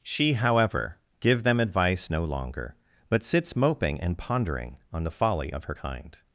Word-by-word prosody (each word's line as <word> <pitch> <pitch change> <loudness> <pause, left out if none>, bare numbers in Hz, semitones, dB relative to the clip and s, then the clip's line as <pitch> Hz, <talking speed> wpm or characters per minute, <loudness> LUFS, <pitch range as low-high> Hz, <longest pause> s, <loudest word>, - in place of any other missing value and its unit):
She, 150 0 +2
however, 115 -2 +2 0.2
give 120 0 +4
them 120 0 +4
advice 95 -4 +1
no 80 0 -1
longer, 70 -5 -6 0.3
but 115 - +2
sits 170 0 +2
moping 130 - +1
and 85 0 -3
pondering 70 - -3
on 80 -1 -5
the 80 - -4
folly 110 +4 0
of - - -8
her - - -6
kind. 65 -2 -9
100 Hz, 170 wpm, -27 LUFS, 80-120 Hz, 0.3 s, give